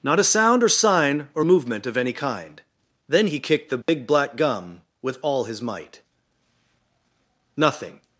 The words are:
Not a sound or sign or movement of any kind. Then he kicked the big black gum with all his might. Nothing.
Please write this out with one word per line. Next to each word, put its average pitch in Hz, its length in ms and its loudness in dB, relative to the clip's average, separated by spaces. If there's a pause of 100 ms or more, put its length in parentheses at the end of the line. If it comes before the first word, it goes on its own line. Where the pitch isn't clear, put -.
Not 151 160 2
a 202 40 2
sound 226 400 4
or 220 60 4
sign 147 680 2
or 156 100 0
movement 131 420 2
of 120 120 -4
any 123 160 -2
kind. 101 480 -8 (480)
Then 190 180 4
he 151 120 -4
kicked 147 320 -2
the 131 60 -2
big 139 280 -2
black 143 320 0
gum 92 460 -4 (200)
with 127 200 -6
all 135 220 -2
his 107 180 -8
might. 98 380 -10 (1600)
Nothing. 135 440 -2 (200)